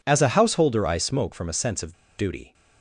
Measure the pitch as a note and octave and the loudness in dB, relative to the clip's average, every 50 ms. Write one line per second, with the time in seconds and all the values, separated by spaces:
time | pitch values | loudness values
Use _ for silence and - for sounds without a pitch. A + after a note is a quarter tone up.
0 | _ C#3 D3 C#3+ D3+ B2 - G3+ A#3 A3+ - - E3 D3 A2+ A2 F#2+ D#2 E2+ F2 | _ 2 4 4 4 2 4 4 2 2 4 2 2 2 2 0 0 0 -2 -2
1 | - - C3+ C#3 - E2+ - - F#2 E2 E2 - - B2 G#2 - - D#2+ - _ | -2 -2 -2 -4 -4 -4 -6 -8 -8 -6 -6 -4 -4 -4 -6 -6 -10 -12 -14 _
2 | _ _ _ - G#2+ F#2+ D#2 C2 - _ _ _ _ _ _ _ | _ _ _ -6 -6 -4 -4 -8 -14 _ _ _ _ _ _ _